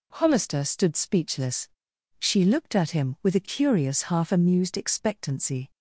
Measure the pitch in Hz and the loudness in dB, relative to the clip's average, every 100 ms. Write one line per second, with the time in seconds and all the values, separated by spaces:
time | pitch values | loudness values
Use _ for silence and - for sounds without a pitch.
0 | _ - 320 254 - 143 143 - 180 - | _ 0 2 2 0 -4 -4 0 0 0
1 | - 190 156 - 127 - - _ _ _ | -2 -2 -2 -4 -4 -4 -10 _ _ _
2 | _ _ - 202 180 294 _ 208 160 160 | _ _ 0 2 4 2 _ -2 0 -2
3 | 135 135 196 185 - - 285 202 135 135 | -2 -2 0 0 -4 -2 2 2 0 -4
4 | - 170 165 180 175 180 180 - - - | -2 -2 2 2 4 2 0 -4 -6 -4
5 | 220 208 - 135 - 131 131 _ | -4 -4 -8 -6 -4 -6 -8 _